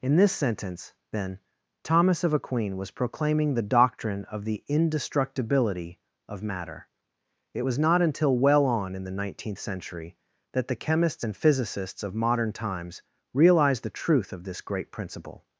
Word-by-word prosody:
In 135 +3 +2
this 195 +3 +7
sentence, 105 - -3 0.2
then, 95 -3 -4 0.5
Thomas 170 +2 +4
of 170 -3 +2
Aquin 115 -9 -1
was 95 0 -6
proclaiming 150 +6 0
the 120 - +1
doctrine 110 -3 +2
of 105 -1 -6
the 110 -1 -4
indestructibility 135 - 0 0.3
of 105 -2 -9
matter. 90 -6 -7 0.7
It - - -3
was 130 +2 -1
not 170 +3 +5
until 150 -6 +2
well 145 +2 +6
on 105 -7 -1
in 95 - -7
the 95 - -7
nineteenth 100 +1 -6
century 90 -4 -8 0.4
that 130 -2 -1
the 130 - -1
chemists 160 +1 0
and 110 -2 -2
physicists 110 - 0
of 100 - -5
modern 115 0 +1
times 95 -6 -7 0.3
realized 145 -4 +6
the - - -7
truth 135 - +1
of 90 -1 -10
this 95 -2 -7
great - - -5
principle. - - -10
120 Hz, 160 wpm, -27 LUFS, 100-145 Hz, 0.7 s, this